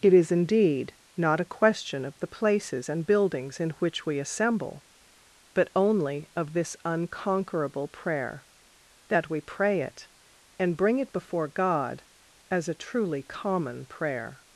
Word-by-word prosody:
It 200 -3 +8
is 180 -2 +9
indeed 175 -5 +4 0.2
not 160 -2 +3
a 180 - 0
question 180 -10 +2
of 140 - -10
the 180 - -4
places 205 - 0
and 160 +2 -2
buildings 185 -10 +2
in 165 -1 -1
which 170 +2 -2
we 155 -3 -1
assemble, 215 +11 -1 0.7
but - - +3
only 185 -8 +2
of 165 -3 -3
this 170 -1 -1
unconquerable 170 -3 -2
prayer, - - -4 0.6
that 165 -2 +3
we 155 -2 -2
pray 200 +6 +1
it - - -8 0.5
and 180 -3 +1
bring 215 +7 +4
it 270 - -4
before 175 -3 -2
God 160 -3 0 0.5
as 180 -3 0
a 165 - -1
truly 160 - -3
common 160 -5 -3
prayer. 130 -6 -5
170 Hz, 145 wpm, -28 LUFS, 150-195 Hz, 0.7 s, is